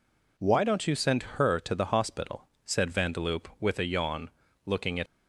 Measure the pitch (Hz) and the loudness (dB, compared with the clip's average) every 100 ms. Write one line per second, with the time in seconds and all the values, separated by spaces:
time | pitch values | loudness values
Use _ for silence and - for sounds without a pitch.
0 | _ _ _ _ 95 127 220 208 - 147 | _ _ _ _ 2 4 4 0 0 0
1 | 139 127 - - 131 85 - 92 95 113 | 2 0 -2 0 2 2 0 -2 2 2
2 | 110 - - - _ _ - - 87 87 | 0 -6 -8 -10 _ _ -4 -2 0 0
3 | 87 82 85 82 - - 107 - 90 90 | 0 0 -2 -2 -6 -2 -2 0 -2 0
4 | 80 80 80 _ _ _ - 98 92 87 | -2 -4 -8 _ _ _ -4 -2 -2 -4
5 | 85 _ | -6 _